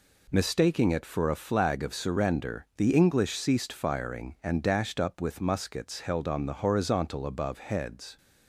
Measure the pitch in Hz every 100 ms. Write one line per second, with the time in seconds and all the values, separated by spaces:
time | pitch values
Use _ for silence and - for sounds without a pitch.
0 | _ _ - 98 - - 170 160 107 80
1 | - - 80 76 - 110 87 69 71 -
2 | 95 90 101 78 65 58 - - 107 131
3 | 180 139 98 - - 127 - - 85 69
4 | 62 62 62 - 87 85 95 98 110 -
5 | 87 - 85 - 92 95 - - - -
6 | - 85 76 76 69 69 101 104 87 101
7 | 82 73 71 65 69 67 - 98 64 58
8 | - - _ _